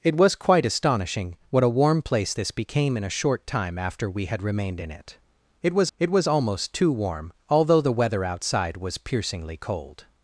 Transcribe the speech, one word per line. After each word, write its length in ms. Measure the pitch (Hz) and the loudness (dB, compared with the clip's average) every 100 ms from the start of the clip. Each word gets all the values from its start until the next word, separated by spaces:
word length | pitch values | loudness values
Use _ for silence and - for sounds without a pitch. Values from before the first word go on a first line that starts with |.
It 140 | 170 156 | 2 6
was 160 | 190 | 4
quite 320 | - - 180 | 4 4 4
astonishing 720 | 120 - 156 117 90 - 90 87 _ | 4 0 0 0 -2 -6 -8 -10 _
what 120 | 131 | 2
a 60 | 123 | 4
warm 320 | 120 147 160 | 4 2 2
place 320 | - 117 95 | 0 -2 -2
this 220 | - 98 | -4 -4
became 440 | - 110 147 143 120 | -6 -4 0 0 -2
in 60 | |
a 60 | 98 | -4
short 360 | - 147 123 | -2 -2 -2
time 320 | - 123 92 87 | -4 -4 -4 -4
after 320 | 92 - 107 | -6 -4 -6
we 180 | 98 92 | -4 -4
had 140 | 110 | -4
remained 380 | 104 101 98 90 | -2 -2 -4 -6
in 140 | 82 | -10
it. 240 | 76 - - _ _ _ _ | -12 -18 -20 _ _ _ _
It 120 | 175 | -2
was 180 | 185 175 _ | 0 -2 _
it 120 | 175 | 0
was 180 | 190 160 | 2 2
almost 460 | 151 117 98 - | 2 0 -2 -6
too 180 | - 175 | 0 0
warm, 400 | 120 98 78 80 _ _ | 2 -2 -4 -10 _ _
although 320 | 151 160 165 | 2 6 4
the 160 | 139 | 4
weather 300 | 117 117 101 | 2 0 0
outside 500 | 92 87 - 110 87 | -2 -4 -2 -2 -2
was 220 | 85 92 - | -6 -8 -8
piercingly 580 | - 120 - 90 80 | -4 -4 -4 -6 -8
cold. 520 | 82 - 92 69 71 - _ | -10 -6 -6 -8 -18 -20 _